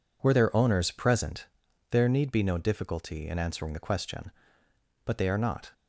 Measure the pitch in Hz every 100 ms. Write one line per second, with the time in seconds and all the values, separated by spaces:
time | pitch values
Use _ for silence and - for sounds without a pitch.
0 | _ _ 135 127 113 110 123 95 87 -
1 | 123 120 76 78 - _ _ _ _ 120
2 | 120 135 143 113 98 87 107 104 92 82
3 | - 78 78 85 85 - 78 78 - 98
4 | - - - _ _ _ _ _ _ _
5 | - - 95 101 113 - - _